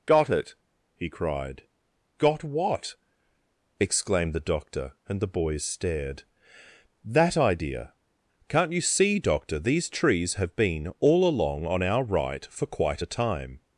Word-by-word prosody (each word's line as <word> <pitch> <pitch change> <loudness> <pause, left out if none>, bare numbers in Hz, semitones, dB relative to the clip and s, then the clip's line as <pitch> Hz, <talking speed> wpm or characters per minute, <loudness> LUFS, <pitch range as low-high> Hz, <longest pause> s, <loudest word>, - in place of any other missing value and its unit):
"Got 155 -2 +6
it!" - - -1 0.4
he - - -6
cried. 70 -2 -6 0.5
"Got 150 +1 +3
what?" 155 0 -2 0.8
exclaimed 85 -5 +1
the 80 - -5
doctor, 65 0 -4
and 100 0 -4
the 100 -3 -4
boys 75 -2 -2
stared. 70 -4 -4 0.8
"That 165 +10 +4
idea. 85 - 0 0.5
Can't 165 +3 +2
you 175 - 0
see, 205 +4 +4
doctor? 80 - -1
These 150 - +1
trees 90 +2 +2
have 95 -4 -4
been 85 -8 0
all 175 +5 +6
along 75 - 0
on 90 +2 -1
our 115 +9 +2
right 70 - -2
for - - -5
quite - - -2
a - - -6
time." 75 - -3
95 Hz, 140 wpm, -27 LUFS, -, 0.8 s, Got